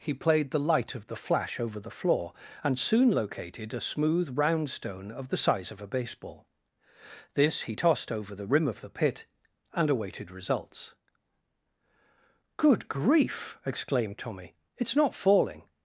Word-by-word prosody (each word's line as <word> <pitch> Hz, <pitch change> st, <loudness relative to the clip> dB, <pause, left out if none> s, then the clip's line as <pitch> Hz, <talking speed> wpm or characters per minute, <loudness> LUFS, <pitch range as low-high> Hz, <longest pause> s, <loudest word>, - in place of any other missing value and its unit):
He 145 Hz, -3 st, -2 dB
played 155 Hz, 0 st, +2 dB
the 150 Hz, -, +1 dB
light 155 Hz, -1 st, +1 dB
of 110 Hz, -4 st, -9 dB
the -, -, -8 dB
flash -, -, -1 dB
over 110 Hz, -3 st, -3 dB
the 100 Hz, -, -12 dB
floor 85 Hz, 0 st, 0 dB, 0.3 s
and 135 Hz, -4 st, +1 dB
soon 240 Hz, -, +5 dB
located 110 Hz, -, -4 dB
a -, -, -4 dB
smooth 155 Hz, -2 st, 0 dB
round 150 Hz, -1 st, +2 dB
stone 95 Hz, -1 st, -7 dB
of 130 Hz, +3 st, -9 dB
the -, -, -1 dB
size 95 Hz, +2 st, +1 dB
of 105 Hz, -, -15 dB
a 100 Hz, -, -9 dB
baseball. 125 Hz, +2 st, -6 dB, 0.9 s
This 150 Hz, +2 st, +3 dB
he 110 Hz, -, -5 dB
tossed 160 Hz, +3 st, +2 dB
over 105 Hz, -2 st, -5 dB
the 100 Hz, 0 st, -8 dB
rim 145 Hz, +6 st, +3 dB
of 110 Hz, -, -6 dB
the -, -, -12 dB
pit -, -, -1 dB, 0.5 s
and 165 Hz, -3 st, +2 dB
awaited 110 Hz, -10 st, -2 dB
results. 95 Hz, 0 st, -5 dB, 1.7 s
"Good 290 Hz, -9 st, +4 dB
grief!" 265 Hz, -, +2 dB
exclaimed 115 Hz, -6 st, -2 dB
Tommy. 95 Hz, -7 st, -10 dB, 0.2 s
"It's 245 Hz, -, -1 dB
not 295 Hz, -3 st, +4 dB
falling!" 195 Hz, +1 st, +3 dB
130 Hz, 160 wpm, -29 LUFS, 105-160 Hz, 1.7 s, soon